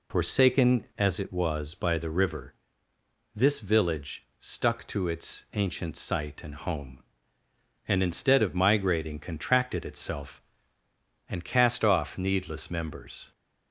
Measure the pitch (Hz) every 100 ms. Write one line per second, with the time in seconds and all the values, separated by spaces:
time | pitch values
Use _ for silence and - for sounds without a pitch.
0 | _ 92 82 - 131 127 123 123 - -
1 | 101 90 95 90 85 78 76 - 87 82
2 | 80 82 92 73 65 _ _ _ _ _
3 | _ _ _ 104 135 139 95 110 90 78
4 | 67 - _ _ - - 120 - - 104
5 | 90 82 - - _ - 98 - 85 80
6 | - 87 76 - 80 71 - 78 71 64
7 | _ _ _ _ _ _ _ _ - 98
8 | 92 - - 135 101 85 95 107 95 85
9 | 80 76 - 80 - 127 123 90 - -
10 | - 76 69 - _ _ _ _ _ _
11 | _ _ _ 95 - 123 123 - 107 90
12 | 76 - 95 95 85 76 - 85 80 71
13 | - - - _ _ _ _